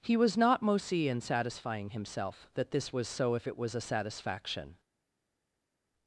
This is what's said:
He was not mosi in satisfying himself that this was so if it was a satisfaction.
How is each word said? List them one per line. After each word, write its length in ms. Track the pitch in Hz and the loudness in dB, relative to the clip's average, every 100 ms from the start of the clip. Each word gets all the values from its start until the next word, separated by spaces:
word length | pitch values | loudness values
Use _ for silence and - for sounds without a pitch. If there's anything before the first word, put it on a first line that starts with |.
He 140 | - 233 | 4 6
was 180 | 233 | 6
not 280 | 185 233 262 | 6 4 4
mosi 420 | 214 202 - 180 | 4 2 2 0
in 160 | 143 120 | 2 0
satisfying 680 | - 123 120 - 120 110 101 | 0 0 0 -4 -6 -4 -4
himself 580 | 104 104 - 95 - - | -6 -6 -4 -6 -8 -8
that 160 | - 127 | -4 -2
this 200 | 147 - | -2 -2
was 160 | 127 113 | -4 -4
so 280 | - 123 | 0 0
if 120 | 120 135 | 0 -2
it 100 | - | -4
was 180 | 120 | -4
a 60 | 120 | -4
satisfaction. 960 | - 113 104 - 113 95 - - 71 87 _ _ _ _ _ _ _ _ _ _ _ _ | -2 -2 -2 -6 -6 -6 -6 -8 -10 -16 _ _ _ _ _ _ _ _ _ _ _ _